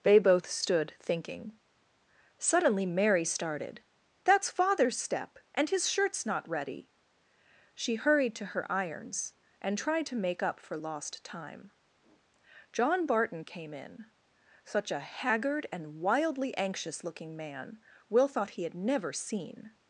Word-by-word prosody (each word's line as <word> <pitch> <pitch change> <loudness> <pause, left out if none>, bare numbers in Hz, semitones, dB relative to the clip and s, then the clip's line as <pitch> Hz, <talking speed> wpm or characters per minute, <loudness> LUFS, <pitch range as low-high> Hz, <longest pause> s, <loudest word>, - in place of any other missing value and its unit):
They 210 +1 +10
both 180 -4 +5
stood 160 -5 +1
thinking. 210 +6 -5 0.8
Suddenly 290 - +4
Mary 185 -1 +4
started. 160 -2 -3 0.4
"That's 390 0 +6
father's 365 - +3
step. - - -4 0.2
And 290 +2 +2
his 380 -1 +2
shirt's 390 -2 +1
not - - -2
ready!" - - -6 0.8
She 235 -3 -1
hurried 270 -1 +4
to 210 -3 -7
her 180 - -5
irons, 185 -5 -3 0.3
and 200 +1 -2
tried 310 +4 0
to 250 - -7
make 180 -5 -2
up - - -1
for - - -8
lost 155 -1 -7
time. - - -13 1.0
John 360 -2 +2
Barton 225 - +1
came 160 -3 -12
in. 210 - -14 0.6
Such - - -2
a - - -2
haggard 275 +5 -1
and 155 -2 -10
wildly 265 - +1
anxious 190 -4 -3
looking 165 -1 -9
man, 155 - -10 0.3
Will 250 +6 +6
thought 225 -8 -2
he 180 - -7
had 165 - -6
never 245 +11 -1
seen. 225 +1 -7
215 Hz, 140 wpm, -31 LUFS, 170-275 Hz, 1.0 s, They